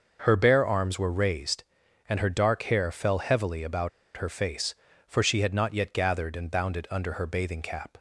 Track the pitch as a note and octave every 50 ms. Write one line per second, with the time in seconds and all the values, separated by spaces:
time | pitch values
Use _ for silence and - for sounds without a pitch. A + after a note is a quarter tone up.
0 | _ _ _ - - A#2+ A2 G2+ A#2+ A#2+ C3 C#3 C3 G#2+ G#2+ F#2+ F#2+ F#2 F#2 -
1 | F#2+ F2+ F2 F#2 G2+ G2 E2+ C#2+ C#2+ - - - - _ _ _ _ _ _ _
2 | _ - A2 F#2+ G2+ G2 F2 - G#2 A2 A2+ - - - A#2 G#2 F2+ E2+ - -
3 | - G#2 G2 F#2 - - C3 A#2 G#2 F2+ E2+ D#2+ D#2+ D#2+ E2+ F2 F2 F2 _ _
4 | _ _ - - - F2 - - G2+ F2 D#2+ - - - - _ _ _ _ _
5 | _ _ - - A2 - - G#2 G2+ G2 F#2+ G#2 G#2+ G#2+ G#2 G#2 G2+ - - F#2+
6 | F#2 F#2 F2+ F2 E2 E2 E2 F2 F2 E2 F#2 F2+ F2+ F#2+ F2 F2 E2+ - F#2+ F#2+
7 | F2+ F2+ E2 - F2+ E2 F2+ F#2 F#2 E2 E2+ D#2+ D#2+ - - D#2 - - _ -